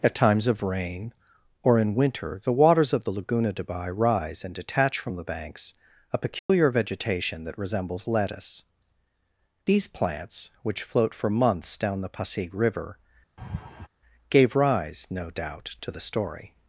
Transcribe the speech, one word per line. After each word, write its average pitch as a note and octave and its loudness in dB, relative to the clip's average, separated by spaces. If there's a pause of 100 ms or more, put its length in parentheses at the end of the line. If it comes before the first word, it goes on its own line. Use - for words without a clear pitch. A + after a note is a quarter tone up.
At A#2+ 4
times G#2+ 4
of A2 0
rain F#2+ -4 (500)
or A#2+ 6
in G#2+ 2
winter G2+ -2
the B2 0
waters D#3 6
of B2+ 0
the G#2+ -2
Laguna G#2+ 0
de F#2+ -4
Bai F2 -6
rise F#2+ 0
and F2+ -8
detach F#2+ 0
from - -4
the F2 -8
banks D#2+ -8 (360)
a - 0
peculiar - 2
vegetation G2 -2
that D#2+ -8
resembles F#2+ -4
lettuce. - -2 (1000)
These G2 4
plants, E2+ -4 (140)
which A2 -2
float A2+ 2
for - -2
months G#2+ 0
down G2 -2
the F#2+ -6
Pasig F#2 -6
River, F#2+ -2 (1300)
gave C3+ 6
rise, A2+ 0
no F2 -6
doubt, D#2+ -10
to - -10
the - -12
story. E2+ -6 (140)